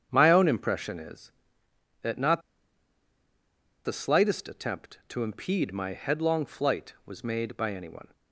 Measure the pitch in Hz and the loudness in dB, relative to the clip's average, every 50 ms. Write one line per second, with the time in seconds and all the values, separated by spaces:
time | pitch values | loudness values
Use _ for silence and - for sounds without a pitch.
0 | _ _ - 131 147 160 170 185 185 165 123 101 - 113 101 - - - 95 85 | _ _ 4 6 8 8 8 8 6 6 2 2 0 -2 -2 -2 -4 -10 -10 -10
1 | 80 80 - - - - _ _ _ _ _ _ _ _ _ _ _ _ _ _ | -10 -14 -14 -18 -20 -20 _ _ _ _ _ _ _ _ _ _ _ _ _ _
2 | - 117 113 - 131 147 165 - _ _ _ _ _ _ _ _ _ _ _ _ | -6 -6 -4 0 2 0 0 0 _ _ _ _ _ _ _ _ _ _ _ _
3 | _ _ _ _ _ _ _ _ _ _ _ _ _ _ _ _ _ - 104 - | _ _ _ _ _ _ _ _ _ _ _ _ _ _ _ _ _ -6 -6 -4
4 | - - 143 175 208 208 180 - - - - _ - 120 98 80 - - - _ | 0 2 4 4 4 2 0 -4 -8 -14 -14 _ -6 -6 -6 -6 -10 -20 -20 _
5 | _ _ - 123 117 107 101 - - - 196 196 143 95 92 98 95 95 95 - | _ _ -6 -4 -4 -4 -6 -8 -6 -4 -2 -2 -2 -4 -4 -6 -6 -6 -8 -8
6 | - 135 151 156 160 160 160 160 147 - - - 143 143 110 82 - - - _ | -4 -4 -2 0 0 0 0 0 -2 -6 -6 -2 0 0 0 -2 -6 -16 -20 _
7 | _ - 98 - - 117 117 113 117 110 110 - 113 107 101 92 90 82 82 82 | _ -14 -14 -8 -6 -4 -4 -4 -4 -6 -4 -4 -4 -4 -4 -6 -10 -12 -14 -14
8 | - _ _ _ _ _ | -16 _ _ _ _ _